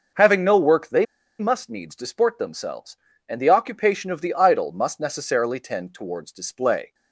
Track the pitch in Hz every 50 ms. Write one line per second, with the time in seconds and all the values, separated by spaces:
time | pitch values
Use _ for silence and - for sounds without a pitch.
0 | _ _ _ - 208 214 202 190 180 190 208 196 156 147 160 151 - - 120 156
1 | 208 _ _ _ _ _ _ - 208 - 254 - - - - 98 82 78 - -
2 | 123 - - - 233 233 226 _ 104 82 78 - - 80 67 60 _ - - _
3 | _ _ _ _ _ - 117 117 131 147 180 226 - - 220 - 214 208 202 -
4 | - 185 180 147 170 175 - 165 185 185 151 110 85 73 82 92 120 151 - _
5 | 151 143 - - - - 139 120 120 120 127 131 - - 123 92 90 90 _ -
6 | 107 87 87 85 78 - _ - 92 - - - 127 123 107 73 - _ _ _
7 | _ _